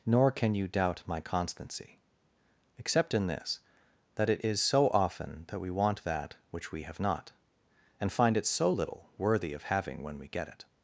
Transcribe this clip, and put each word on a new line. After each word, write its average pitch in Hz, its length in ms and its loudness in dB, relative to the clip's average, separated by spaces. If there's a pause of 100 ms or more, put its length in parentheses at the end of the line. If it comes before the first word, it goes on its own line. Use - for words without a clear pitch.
"Nor 123 260 6
can 110 240 2
you 98 120 0
doubt 92 380 2
my 82 160 -4
constancy." - 760 -6 (760)
"Except - 360 0
in 101 140 2
this, - 320 -4 (560)
that 107 140 2
it 107 140 2
is 107 180 0
so 139 280 4
often 80 600 0
that 101 100 -6
we 92 100 -4
want 101 340 0
that 78 340 -4 (140)
which - 200 -8
we 80 120 -8
have 80 160 -12
not, 92 340 -4 (640)
and 101 140 -2
find 113 240 4
it 104 80 0
so 175 260 0
little - 480 -4
worthy 92 360 0
of 73 100 -10
having 71 400 -2
when 73 160 -8
we 71 80 -14
get 85 200 -6
it." - 180 -18 (180)